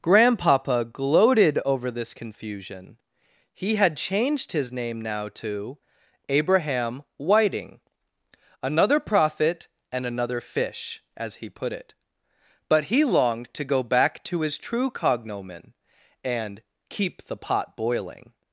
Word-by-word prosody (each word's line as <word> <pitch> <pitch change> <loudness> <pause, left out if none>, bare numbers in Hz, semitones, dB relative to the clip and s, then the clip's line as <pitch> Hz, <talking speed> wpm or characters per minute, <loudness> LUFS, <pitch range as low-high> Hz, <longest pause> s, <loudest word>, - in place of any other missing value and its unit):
Grandpapa 170 - +5
gloated 150 - +4
over 130 -2 -1
this 120 -1 -3
confusion. 100 -4 -11 0.6
He 210 +4 -1
had 195 -7 +4
changed 245 - +1
his 140 -6 -1
name 120 -2 -5
now 105 -1 -5
to 105 +5 -6 0.5
Abraham 140 -5 +1
Whiting 205 +7 +1 0.8
"another 170 - +3
prophet 160 -3 +1 0.2
and 125 0 -3
another 120 0 -2
fish," - - -3
as - - -4
he - - -9
put - - -6
it - - -12 0.7
but 155 -1 +4
he 255 - +3
longed 120 - +1
to 145 - -4
go 135 -1 +1
back 125 +1 +2
to 175 -3 -2
his 150 -1 +3
true 250 +3 -2
cognomen 100 - -4 0.5
and 110 -4 -4 0.3
"keep 195 -4 -3
the - - -8
pot - - -3
boiling." 120 +2 -4
135 Hz, 125 wpm, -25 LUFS, 115-180 Hz, 0.8 s, Grandpapa